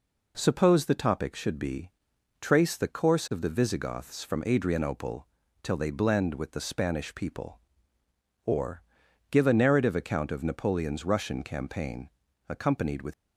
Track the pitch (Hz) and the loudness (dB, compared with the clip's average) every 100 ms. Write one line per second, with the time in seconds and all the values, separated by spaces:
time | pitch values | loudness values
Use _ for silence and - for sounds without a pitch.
0 | _ _ _ - - - 185 175 - 139 | _ _ _ 0 0 4 6 6 4 0
1 | 123 95 71 - 110 73 71 65 87 _ | 2 0 -2 -4 -6 -4 -4 -6 -10 _
2 | _ _ _ _ - 151 170 - - - | _ _ _ _ 2 4 4 0 -4 0
3 | 160 165 - 92 82 85 120 82 67 62 | 2 2 0 -4 -2 0 0 0 -4 -8
4 | - - - 78 - 123 90 82 73 67 | -10 -14 -6 -4 0 0 2 0 -2 -4
5 | 64 62 - _ _ _ - 87 76 71 | -6 -8 -14 _ _ _ -6 -2 -2 0
6 | 107 104 92 71 78 73 - - 90 78 | 2 2 0 -2 -6 -6 -6 -2 -2 -2
7 | - - 85 - - - _ _ _ _ | -6 -8 -8 -6 -12 -14 _ _ _ _
8 | _ _ _ _ - 76 64 87 _ _ | _ _ _ _ -2 -2 -2 -10 _ _
9 | _ _ _ 139 135 113 131 143 123 85 | _ _ _ 4 6 6 6 4 2 0
10 | - 87 76 71 80 - 110 92 78 73 | -2 -2 -2 -2 -4 -2 -2 0 -2 -4
11 | 82 107 - 65 69 73 67 - 73 60 | -2 -2 -2 -6 -6 -8 -6 -6 -6 -8
12 | 67 _ _ _ - 80 143 139 78 71 | -12 _ _ _ -12 -4 -2 0 -2 -2
13 | 69 - _ | -8 -12 _